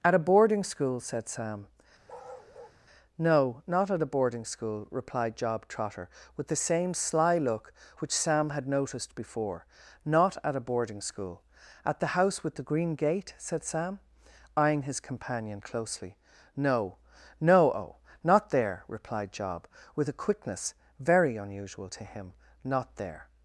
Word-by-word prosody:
'At 175 +2 +7
a - - +7
boarding 205 +5 +7
school?' 140 -9 -2
said 115 -1 -6
Sam. 105 -3 -7 1.5
'No, 145 -5 +4
not 185 +3 +2
at 185 -4 0
a - - +3
boarding 125 -4 0
school,' 105 -2 -6
replied 120 -3 -3
Job 110 -2 -3
Trotter, 100 -5 -7 0.3
with 145 - -7
the 155 - -1
same 175 +3 +1
sly 165 +1 +3
look 115 -8 -2 0.3
which - - -2
Sam 150 -1 +3
had 145 -2 -5
noticed 140 -2 -2
before; 110 -2 -7 0.4
'not 165 +5 +4
at 145 -2 -1
a 125 - -5
boarding 120 -5 -3
school.' 95 -4 -7 0.4
'At - - -1
the - - 0
house 190 +1 +3
with 155 -3 -4
the 145 - -10
green 160 +1 0
gate?' 155 +6 -1
said 165 -4 -5
Sam, 175 +5 -3 0.6
eyeing 150 -1 +4
his 140 -2 -4
companion 115 -5 -7
closely. 105 -4 -7 0.4
'No, 125 -9 +1 0.4
no 175 +1 +8
oh, - - -8 0.3
not 205 +5 +6
there,' 100 -6 +1
replied 105 -3 -7
Job, 95 -4 -7 0.3
with 150 0 0
a - - -7
quickness 210 0 -2 0.3
very 165 -4 +5
unusual 100 -1 -10
to - - -11
him, 100 -4 -14 0.3
'not 130 -2 -2
there. 85 -9 -10
135 Hz, 150 wpm, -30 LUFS, 110-165 Hz, 1.5 s, no